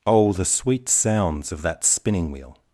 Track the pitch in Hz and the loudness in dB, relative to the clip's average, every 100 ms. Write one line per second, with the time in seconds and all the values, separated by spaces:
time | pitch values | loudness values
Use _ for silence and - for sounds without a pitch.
0 | - 110 104 95 90 - 127 127 127 - | 4 4 4 2 0 0 0 -2 0 0
1 | 113 107 90 76 71 78 80 82 - - | 2 0 0 -2 -8 -4 -4 -2 -2 0
2 | 117 98 80 69 65 - _ | 0 0 -2 -6 -16 -20 _